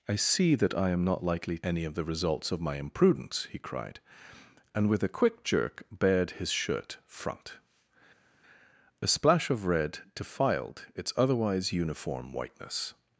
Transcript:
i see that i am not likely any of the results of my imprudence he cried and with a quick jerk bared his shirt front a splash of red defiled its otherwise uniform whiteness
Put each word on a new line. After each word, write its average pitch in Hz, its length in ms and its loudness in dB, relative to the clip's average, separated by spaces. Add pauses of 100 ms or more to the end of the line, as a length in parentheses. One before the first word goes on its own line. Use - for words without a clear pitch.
i 104 80 0
see 165 400 4
that 104 200 2
i 92 140 2
am 87 140 2
not 90 200 2
likely 85 400 -2
any 85 220 0
of 78 100 -6
the 82 100 -2
results 80 460 -2
of 85 100 -2
my 76 140 -2
imprudence 71 680 0
he - 140 -12
cried - 420 -8 (760)
and 104 140 2
with 104 160 2
a - 120 -4
quick - 280 2
jerk - 440 -2
bared 95 420 4
his - 200 -6
shirt - 460 -4 (100)
front - 480 -10 (1500)
a 104 40 -2
splash 156 440 2
of 104 160 0
red 82 320 0 (160)
defiled 98 800 -2
its - 200 -8
otherwise 113 580 2
uniform 73 600 -4
whiteness - 640 -8 (240)